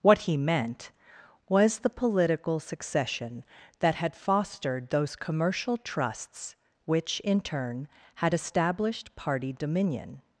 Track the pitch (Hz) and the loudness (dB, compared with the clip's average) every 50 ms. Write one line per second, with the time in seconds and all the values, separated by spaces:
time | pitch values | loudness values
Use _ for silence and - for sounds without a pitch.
0 | - 196 208 - - - 160 143 139 156 170 151 - 233 233 - - - _ _ | 8 8 6 6 4 -2 0 0 2 2 0 0 0 -2 -6 -10 -14 -20 _ _
1 | _ - - - - - _ _ _ _ 190 196 208 220 - - - 247 - - | _ -20 -20 -20 -20 -20 _ _ _ _ 4 6 6 6 4 2 -2 -2 -2 0
2 | 254 233 208 185 175 165 165 156 - 165 160 156 - - 175 - - - - - | 0 2 4 4 4 4 2 0 0 -2 -2 -2 -4 -6 -10 -10 -8 -2 0 0
3 | - - - - 123 117 120 139 - _ - - - - _ _ - 165 160 - | 0 0 -4 -6 -8 -8 -10 -12 -14 _ -20 -20 -20 -20 _ _ 2 2 2 2
4 | 170 165 - - - - 196 202 208 - - - - 139 127 127 127 123 - 147 | -4 -4 -4 -4 0 2 2 2 2 -2 -10 -6 -4 -4 -4 -4 -4 -2 0 0
5 | 147 143 - - - - 156 156 165 180 185 - - 247 240 233 _ - - 165 | 0 -2 -6 -8 -6 -4 -2 0 0 0 -2 -2 -4 -4 -4 -4 _ -6 -2 -2
6 | 131 113 110 - - - _ - - - - _ _ _ _ _ _ - 160 165 | -2 -2 -4 -8 -14 -16 _ -16 -16 -16 -16 _ _ _ _ _ _ 0 0 0
7 | 160 - - - - 202 196 202 - - 156 139 127 123 120 127 143 - _ - | 0 -2 -8 -4 0 0 0 0 0 -2 -4 -4 -4 -4 -4 -6 -8 -10 _ -20
8 | - - _ - 170 165 170 165 - - - 180 165 175 180 180 214 220 226 - | -20 -20 _ -2 0 0 0 0 -2 -2 0 0 2 2 0 0 -2 -2 -2 -4
9 | - - _ - - 156 139 131 131 135 131 - 151 147 160 185 196 185 139 - | -12 -14 _ -8 -4 -2 -2 -2 -2 -6 -6 -4 -4 -2 0 2 2 2 0 -2
10 | - - - 139 _ _ _ _ | -6 -10 -16 -18 _ _ _ _